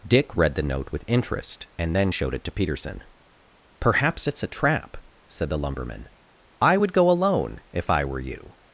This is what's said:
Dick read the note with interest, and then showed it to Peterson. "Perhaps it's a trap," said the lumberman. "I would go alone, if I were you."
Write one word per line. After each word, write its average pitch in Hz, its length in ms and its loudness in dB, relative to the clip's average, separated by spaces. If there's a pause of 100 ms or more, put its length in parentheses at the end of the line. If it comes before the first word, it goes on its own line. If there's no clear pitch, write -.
Dick 131 300 2
read 78 200 4
the 76 80 -2
note 67 280 -4
with 71 160 -6
interest, - 600 -2 (100)
and 82 180 0
then 98 160 2
showed 67 260 -2
it 64 100 -8
to - 60 -6
Peterson. - 520 -4 (760)
"Perhaps 131 480 2
it's - 160 -4
a - 40 -4
trap," - 500 -2 (300)
said - 220 -4
the 76 100 -2
lumberman. 64 500 -6 (520)
"I 165 160 6
would 202 180 2
go 180 160 6
alone, 175 520 2 (120)
if 87 160 -2
I 76 160 2
were 67 140 -4
you." 65 360 -10 (180)